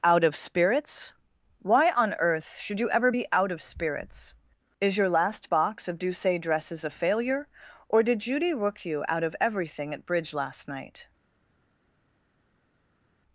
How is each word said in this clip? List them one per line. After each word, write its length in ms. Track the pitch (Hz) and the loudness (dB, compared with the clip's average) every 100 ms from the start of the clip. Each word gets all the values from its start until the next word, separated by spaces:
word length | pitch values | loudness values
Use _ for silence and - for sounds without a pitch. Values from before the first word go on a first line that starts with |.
"Out 200 | 175 170 | 6 6
of 120 | 165 | 4
spirits? 760 | 147 - 175 180 262 - - - _ _ _ _ _ | 2 -2 2 2 2 -2 -8 -8 _ _ _ _ _
Why 300 | 180 240 330 | 4 6 6
on 240 | 247 214 | 4 0
earth 420 | - 170 160 - - | 2 0 0 -4 -8
should 220 | - 202 | -6 -2
you 100 | 233 | 0
ever 220 | 233 247 | 2 2
be 180 | 247 - | 0 0
out 180 | 180 196 | 0 0
of 100 | 170 | -2
spirits? 720 | - - 160 139 - - - - _ _ _ _ | -8 -4 -4 -4 -10 -12 -14 -18 _ _ _ _
Is 160 | 196 196 | 0 2
your 140 | 196 | 2
last 420 | 165 185 214 - | 2 0 -2 -2
box 380 | 160 175 214 - | 0 0 -2 -6
of 100 | 170 | -4
Doucet 420 | 185 180 190 175 | -4 0 0 0
dresses 440 | 165 156 - 160 | 0 -2 -2 -6
a 80 | 156 | -8
failure, 560 | - 170 214 240 269 294 - - - _ | -2 0 0 -2 -4 -6 -20 -20 -20 _
or 140 | 220 | 2
did 160 | 226 233 | 4 0
Judy 340 | 233 285 349 | 0 0 0
rook 320 | 277 202 202 170 | 0 -2 -2 -6
you 180 | 151 - | -4 -2
out 160 | 165 | 0
of 120 | 165 - | -2 0
everything 560 | 226 208 165 - 147 147 | 0 0 -4 -6 -8 -8
at 100 | - | -2
bridge 280 | 175 160 | -2 -2
last 340 | 147 135 - - | -6 -6 -8 -12
night?" 400 | 139 - - - _ _ _ _ _ _ _ _ _ _ _ _ _ _ _ _ _ _ _ _ _ _ | -12 -12 -18 -20 _ _ _ _ _ _ _ _ _ _ _ _ _ _ _ _ _ _ _ _ _ _